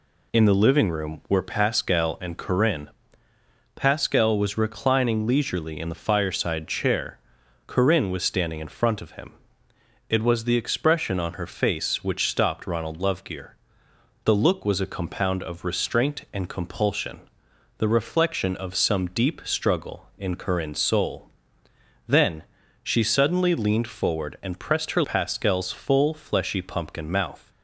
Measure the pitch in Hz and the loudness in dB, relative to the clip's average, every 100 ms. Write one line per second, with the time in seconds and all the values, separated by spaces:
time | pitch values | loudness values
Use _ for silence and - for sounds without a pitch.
0 | _ _ _ 113 107 98 110 143 98 80 | _ _ _ 4 6 8 6 6 2 0
1 | 78 78 _ 98 - 107 104 - - 87 | -4 -6 _ 0 0 0 0 0 0 2
2 | 82 - 90 85 - 92 110 78 73 _ | 2 -2 -6 -8 0 2 2 0 -8 _
3 | _ _ _ _ _ _ _ - 139 147 | _ _ _ _ _ _ _ -2 0 0
4 | - 131 110 107 101 - 110 - 131 131 | 0 2 2 2 0 0 -2 0 2 2
5 | 123 110 107 135 143 92 80 78 82 82 | 2 0 2 0 0 -4 -4 -4 -4 -4
6 | - 104 98 - 87 82 80 - 135 98 | 0 2 0 -2 -4 -4 -6 -2 0 0
7 | 69 - _ _ _ _ - - 127 165 | -4 -14 _ _ _ _ -4 2 4 4
8 | 98 90 - 95 85 80 78 - 117 107 | 2 -2 -2 -2 -2 -4 -8 0 0 0
9 | 82 - - - _ _ _ _ _ _ | -8 -14 -16 -20 _ _ _ _ _ _
10 | _ 110 117 117 113 120 - - 156 160 | _ 0 2 2 2 0 0 0 2 2
11 | - 92 85 85 87 - 120 80 - - | 0 -2 -2 -4 -10 0 0 0 -4 -4
12 | 95 90 - - 101 80 - 85 80 80 | -4 -2 -2 0 0 -2 -4 -4 -4 -2
13 | 98 92 - 76 - _ _ _ _ _ | -2 -2 -6 -12 -12 _ _ _ _ _
14 | _ _ - 104 135 190 104 95 92 - | _ _ 2 4 4 2 -2 -2 -2 -4
15 | 87 - 95 92 - 87 90 - - 117 | -6 -2 0 0 -4 -6 -6 -4 -2 0
16 | 139 143 - 101 92 - 87 - 107 - | 0 -4 -10 -6 -4 -4 -6 0 0 0
17 | - - - _ _ _ _ _ 107 113 | -8 -10 -20 _ _ _ _ _ 2 2
18 | - - 160 - 95 90 92 - - 98 | 2 0 0 0 -2 -2 -6 -2 0 0
19 | 90 - 131 - - - 110 87 76 78 | 0 0 0 -2 -8 -2 0 0 -2 -12
20 | - - 98 87 - 90 78 73 - 107 | -16 -8 -6 -4 0 -2 -2 -4 0 0
21 | 85 71 - _ _ _ _ _ _ _ | 0 -4 -16 _ _ _ _ _ _ _
22 | - 143 123 78 - _ _ _ - 120 | 2 2 2 -2 -14 _ _ _ -2 0
23 | 107 - 143 180 180 156 104 107 117 - | 2 2 2 2 0 2 2 0 -2 -2
24 | 90 80 76 - 95 87 - 156 - - | -2 -2 -6 -8 -8 -8 -2 -2 0 -2
25 | 147 98 87 - 107 92 - - - 135 | 0 0 -2 0 2 2 -2 -8 0 2
26 | 147 156 - 98 - 95 - 92 82 - | 2 -2 -2 0 0 -4 -2 -4 -4 -8
27 | 78 95 80 - _ _ | -2 -2 -2 -8 _ _